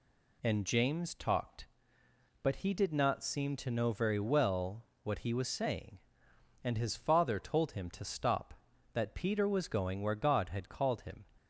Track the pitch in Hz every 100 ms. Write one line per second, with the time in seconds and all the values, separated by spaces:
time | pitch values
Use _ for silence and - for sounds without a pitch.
0 | _ _ _ _ 117 107 98 120 127 160
1 | 170 - - 98 - - - _ _ _
2 | _ _ _ _ 139 - 196 190 190 151
3 | 139 - - 143 143 139 131 117 120 107
4 | 113 104 104 147 113 92 92 107 - _
5 | 104 104 120 120 131 - 208 101 - 98
6 | _ _ _ - _ _ 123 110 117 -
7 | - 160 165 101 - 156 160 104 87 -
8 | 101 - 123 107 - - _ _ _ 117
9 | 104 - 185 208 202 196 170 107 92 95
10 | 104 107 147 127 92 101 92 - 135 117
11 | - 113 - -